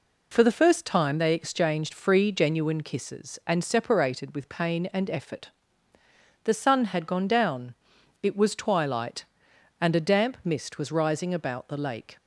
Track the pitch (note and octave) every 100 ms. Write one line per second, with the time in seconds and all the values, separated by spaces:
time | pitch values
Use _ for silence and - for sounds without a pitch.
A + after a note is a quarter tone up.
0 | _ _ _ - A#3 - E4+ E4 - F#3
1 | C#3+ D#3 D#3+ E3 - - E3 D#3 D#3 -
2 | - F#3+ G#3 F#3+ D3+ D#3+ D#3 D#3+ D3 C#3+
3 | - - - - - E3+ - A#3 - G#3
4 | C3+ B2 C#3 C#3+ - - E3+ E3+ F3+ F#3+
5 | F#3+ D3+ - - - _ _ _ _ _
6 | _ _ _ _ - G#3+ - C4+ A3+ F3
7 | D#3+ F3+ F#3+ A#3 G3+ C3 B2 - _ _
8 | _ _ G3+ G3 G#3 - - F#3 C#3+ B2
9 | A#2 - - _ _ _ _ _ E3+ E3
10 | D#3+ G3+ A#3+ C4 F3 D3 - - D3 D#3+
11 | D#3 D#3 F3+ F3 C#3+ B2 - C#3+ C#3+ A2+
12 | - -